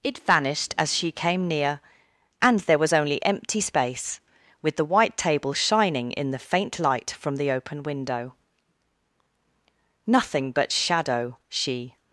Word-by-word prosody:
It 265 - -3
vanished 150 -3 +2
as 150 - +2
she 170 -2 0
came 175 +3 -1
near 145 -3 -1 0.6
and 245 -4 +6
there 160 -4 +4
was 160 +1 +2
only 150 -3 +2
empty 205 +2 0
space, 125 -9 -1 0.4
with 155 -1 -1
the 160 - 0
white 205 +8 +4
table 145 -5 0
shining 155 - +2
in 140 -2 -3
the 135 - -6
faint 180 +5 -2
light 130 -8 0
from 145 -2 -6
the 140 0 -1
open 135 +3 -5
window. 130 -4 -6 1.7
"Nothing 150 - +2
but 145 - 0
shadow," 130 -7 0
she 125 -2 -3
150 Hz, 145 wpm, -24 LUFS, 135-175 Hz, 1.7 s, and